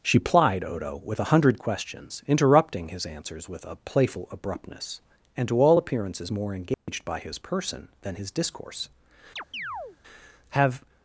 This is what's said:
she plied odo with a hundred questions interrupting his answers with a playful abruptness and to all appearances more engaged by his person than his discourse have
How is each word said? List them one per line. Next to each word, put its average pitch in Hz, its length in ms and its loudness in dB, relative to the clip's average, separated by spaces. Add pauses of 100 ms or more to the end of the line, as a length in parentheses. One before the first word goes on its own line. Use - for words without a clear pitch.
she - 160 4
plied 104 440 4
odo 73 400 -6
with 107 160 -4
a 101 100 -4
hundred 147 300 6
questions - 680 -8
interrupting 139 640 4
his 92 160 -8
answers 80 420 -12
with 87 180 -12
a 82 100 -10
playful - 560 0
abruptness - 720 -10 (360)
and 123 100 0
to 120 140 4
all 156 160 8
appearances 98 560 -2
more 101 240 -2
engaged - 500 -8
by 85 160 -6
his - 200 -12
person - 520 -8 (120)
than 92 140 -8
his 98 160 -10
discourse - 580 -6 (1600)
have 135 340 0 (200)